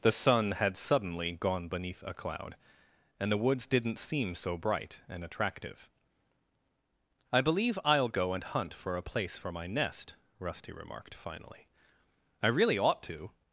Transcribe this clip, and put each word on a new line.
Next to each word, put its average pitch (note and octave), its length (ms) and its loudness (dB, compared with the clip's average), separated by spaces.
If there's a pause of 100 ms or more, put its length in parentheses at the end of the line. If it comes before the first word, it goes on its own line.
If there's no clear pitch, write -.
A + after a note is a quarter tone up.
The A2+ 100 8
sun A2 420 6
had G2 240 2
suddenly F2 560 0
gone F2 340 -2
beneath F2+ 360 -6
a F2+ 100 -8
cloud, - 420 -8 (640)
and G#2 120 0
the G#2 60 4
woods B2 300 0
didn't A#2 320 2
seem A#2+ 340 -2
so F2 240 -4
bright - 500 -4
and F2 160 -8
attractive. - 640 -6 (1400)
"I B2+ 100 6
believe F#3 440 2
I'll C#3+ 240 6
go F#2 240 0
and F#2 100 -2
hunt G2+ 300 -4
for F2+ 240 -4
a F2+ 60 -6
place - 340 -4
for F#2 140 -8
my E2+ 160 -6
nest," G#2+ 480 -4 (240)
Rusty F2 320 -6
remarked - 420 -12
finally. - 540 -12 (720)
"I G#2 60 4
really C3+ 320 4
ought A#2 240 4
to." D#2+ 280 -10 (220)